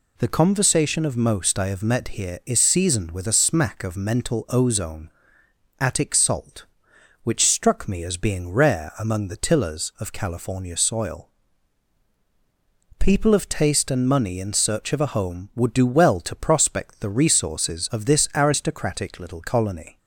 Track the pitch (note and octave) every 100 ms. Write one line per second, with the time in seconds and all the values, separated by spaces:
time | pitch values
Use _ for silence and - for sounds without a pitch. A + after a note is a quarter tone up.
0 | _ _ A#2+ - F3 G3+ G3 E3 D3+ -
1 | D#3 A#2+ A#2 G#2 - - F#2+ F#2+ A2 B2
2 | - - F#2 F2 - A#2 - F3+ F#3 A#2
3 | E2+ F2 A2+ A2 - E3 B2+ - F#2 F#2
4 | G2+ A#2+ - A#2 - A#2+ B2+ A2 E2 D#2+
5 | D2+ _ _ _ _ _ _ _ C3 -
6 | D3 - - E2+ - - - _ _ _
7 | _ _ A2+ A2 - - A3+ G#3+ - F2+
8 | E2+ F2+ A2 F#2 F2 G2 D3 F2+ D#2 -
9 | A2 G#2+ G2 - - D#3+ F2 D#2+ - _
10 | - - G2 E2+ - F#2+ F#2 E2 - A2
11 | G2+ D2+ - _ _ _ _ _ _ _
12 | _ _ _ _ _ _ _ _ _ -
13 | F#3+ G3 A3 G#3 - - D3+ D3 - C3
14 | B2+ C#3 G2+ F2+ F#2+ G2+ - G#2+ - C#3+
15 | D3 A2 F#2 F2 F#2+ - A#2 C3 B2 C3
16 | E3+ F#2 - - - D#3 - G2 - _
17 | G#2+ G#2+ D#3 - D#2+ D#2 - E2 - A2+
18 | G#2+ D3+ - D3+ D3 C#3+ D#3 - G#2 -
19 | F#2+ - F2 E2+ - A#2+ G#2+ E2+ D2+ _